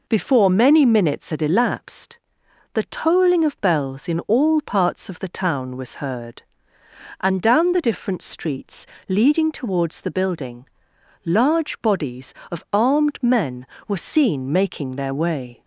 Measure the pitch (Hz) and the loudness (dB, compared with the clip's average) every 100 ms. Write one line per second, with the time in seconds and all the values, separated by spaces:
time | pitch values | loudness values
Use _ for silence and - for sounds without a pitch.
0 | _ 220 - 254 196 185 254 311 262 220 | _ -2 2 4 4 4 6 6 6 4
1 | 170 - - 151 151 190 233 135 - - | 2 -2 -4 -2 0 2 0 -2 -6 -8
2 | - - _ _ _ _ _ 226 - - | -8 -14 _ _ _ _ _ -6 -4 -2
3 | 330 359 359 359 311 - 190 156 135 135 | 0 2 2 2 0 0 0 0 -2 -6
4 | - 165 - 240 311 311 - 202 175 - | -4 -4 0 2 2 0 0 0 0 0
5 | - 180 185 - 185 143 127 127 127 - | -10 -8 -8 -4 -2 -2 -4 -6 -8 -6
6 | 143 123 117 - _ _ _ _ _ - | -6 -6 -8 -14 _ _ _ _ _ -20
7 | - - 190 190 220 269 349 349 247 - | -20 -4 -2 2 2 4 4 2 0 -2
8 | - 185 - - 165 135 - - - - | -4 -2 -2 -2 -4 -6 -8 -10 -10 -16
9 | - 185 254 302 311 - 220 185 170 - | -2 2 4 4 0 -2 -2 0 0 -2
10 | 180 175 190 175 127 120 135 _ _ _ | -4 -2 -2 -4 -8 -10 -20 _ _ _
11 | _ _ 170 190 269 330 - - 226 190 | _ _ -2 2 2 0 -2 -2 0 0
12 | 139 123 - - - 170 - 208 247 294 | -2 -6 -10 -12 -10 -10 -2 0 2 2
13 | 302 - 240 247 143 127 127 - - 196 | 0 0 0 2 0 -6 -14 -20 -4 -2
14 | - - 262 139 131 170 196 - 135 131 | 2 2 2 0 0 0 0 -4 -6 -4
15 | 135 135 170 151 123 120 | -4 -2 -2 -2 -6 -14